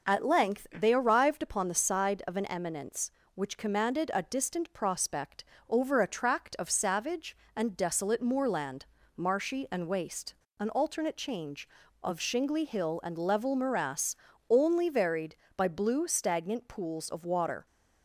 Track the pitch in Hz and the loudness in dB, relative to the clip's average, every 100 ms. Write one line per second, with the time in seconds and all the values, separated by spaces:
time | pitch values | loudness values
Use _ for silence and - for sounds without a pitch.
0 | - 196 247 339 202 202 - - 214 247 | 2 2 4 4 2 -2 -10 0 4 4
1 | 240 226 285 302 311 208 180 175 - 190 | 6 6 6 2 -4 -2 0 0 0 2
2 | 196 196 - 185 196 175 175 156 135 - | 0 0 -4 -4 -4 -4 -4 -6 -8 -8
3 | - _ _ - 196 - 214 202 226 269 | -8 _ _ -6 -6 -4 -2 0 0 0
4 | 320 190 170 262 - 339 339 - 202 180 | 0 -2 -2 -4 -2 -4 -6 -2 -2 0
5 | - 147 135 - - - - 240 262 269 | -2 -4 -6 -12 -20 -20 0 0 4 2
6 | 185 - 240 311 - - 170 - 196 196 | 2 2 0 0 -4 -10 -2 0 2 0
7 | 254 349 - - _ - 233 180 180 - | -2 -6 -8 -18 _ -2 -2 0 0 0
8 | 196 226 240 262 269 170 139 135 - _ | 0 0 2 2 2 0 -2 -8 -14 _
9 | _ - 180 196 - 262 - 180 165 190 | _ -4 0 0 -2 -6 -4 -4 -2 -4
10 | 165 - - - _ - 208 247 311 - | -4 -8 -12 -18 _ -6 -2 0 -2 -2
11 | 311 - - 202 151 143 - - - _ | -4 -4 -6 -6 -6 -10 -14 -20 -20 _
12 | - 170 - 240 277 302 302 214 160 160 | -6 -4 -2 0 0 0 -2 -2 -2 -2
13 | 175 165 170 208 262 269 254 220 143 139 | -6 -2 2 2 2 0 0 0 -2 -2
14 | - - - _ _ 240 311 339 349 269 | -6 -6 -16 _ _ 6 6 4 2 2
15 | 180 165 160 - _ - 190 160 208 262 | 2 0 -4 -12 _ 0 0 2 0 2
16 | 339 - 202 170 170 240 - - 170 160 | 0 0 0 0 -2 -6 -6 -6 -4 -4
17 | - 170 170 180 160 117 - _ _ _ | -6 -8 -2 0 0 -4 -10 _ _ _